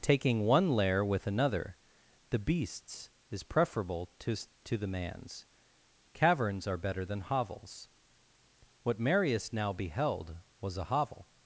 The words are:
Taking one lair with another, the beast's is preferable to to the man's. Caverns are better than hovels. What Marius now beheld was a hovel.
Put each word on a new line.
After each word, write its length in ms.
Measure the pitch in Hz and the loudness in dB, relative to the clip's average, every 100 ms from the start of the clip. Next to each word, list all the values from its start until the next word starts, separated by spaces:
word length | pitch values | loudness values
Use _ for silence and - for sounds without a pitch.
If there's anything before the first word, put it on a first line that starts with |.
Taking 440 | - 143 135 113 | 4 4 4 4
one 260 | 107 143 190 | 6 6 6
lair 340 | 113 95 95 | 4 4 4
with 220 | 101 98 - | 4 2 2
another, 500 | 101 139 95 - - _ _ _ _ _ | 0 2 0 -4 -12 _ _ _ _ _
the 80 | 117 | -2
beast's 680 | 104 175 123 - - - - _ _ | 0 0 -2 -8 -14 -16 -18 _ _
is 140 | 98 | -10
preferable 640 | - - 226 117 90 85 90 _ | 0 2 2 0 -2 -4 -6 _
to 160 | - 110 - _ | -4 -4 -6 _
to 100 | - | -6
the 140 | 113 101 | -4 -2
man's. 560 | 92 87 - - - - _ _ _ _ _ _ | -4 -6 -8 -14 -18 -20 _ _ _ _ _ _
Caverns 540 | - 160 160 107 98 101 | 2 4 4 0 -2 -4
are 80 | |
better 300 | 90 95 95 | -2 -2 -4
than 160 | 92 104 | -4 -6
hovels. 680 | 92 135 110 - 101 - - _ _ _ _ _ _ _ - _ | -2 -2 -2 -8 -14 -18 -18 _ _ _ _ _ _ _ -20 _
What 160 | 120 110 | -4 0
Marius 540 | 120 190 175 110 - | 2 2 4 0 -2
now 180 | 113 104 | -2 -2
beheld 640 | 92 92 78 147 90 82 85 - _ | -2 -4 -2 -2 -2 -8 -12 -16 _
was 180 | 98 90 | -8 -6
a 80 | |
hovel. 420 | 92 135 143 - - _ | -2 -2 -2 -6 -20 _